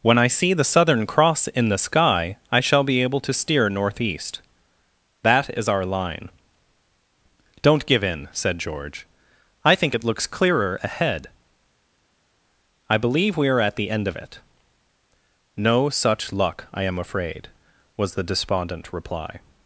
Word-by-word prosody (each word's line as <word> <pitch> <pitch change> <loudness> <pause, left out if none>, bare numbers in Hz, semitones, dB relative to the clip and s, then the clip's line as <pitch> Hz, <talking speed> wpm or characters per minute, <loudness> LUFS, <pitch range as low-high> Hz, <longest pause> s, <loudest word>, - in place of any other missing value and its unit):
When 115 +1 +6
I 120 0 +6
see 180 +9 +2
the 145 - +2
Southern 155 -6 +4
Cross 155 +5 +3
in 120 -3 0
the 100 - +1
sky 90 +1 +2
I 120 - +6
shall 140 +2 +4
be 130 -2 +2
able 130 +2 -1
to 135 - -4
steer 130 -4 +2
northeast. 100 -2 -4 0.8
That - - +3
is - - -2
our 95 -2 0
line." 95 -3 -6 1.3
"Don't 150 -1 +4
give 125 -6 +3
in," 80 -7 -3
said 90 - -2
George; 70 -3 -9 0.6
"I - - +8
think 165 -9 0
it 115 0 -3
looks 115 -1 -1
clearer 155 - 0
ahead. - - -2 1.6
I 110 - +4
believe 155 - 0
we 145 -2 +2
are 130 -1 +3
at 105 -2 +1
the 105 0 -4
end 105 -2 -2
of 95 - -3
it." - - -15 1.2
"No 115 +7 +2
such 110 -5 0
luck, 95 -4 -3
I 95 - -4
am 90 -1 -3
afraid," 90 - -7 0.5
was - - -3
the - - -3
despondent 90 -3 -4
reply. - - -9
115 Hz, 155 wpm, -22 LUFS, 95-140 Hz, 1.6 s, I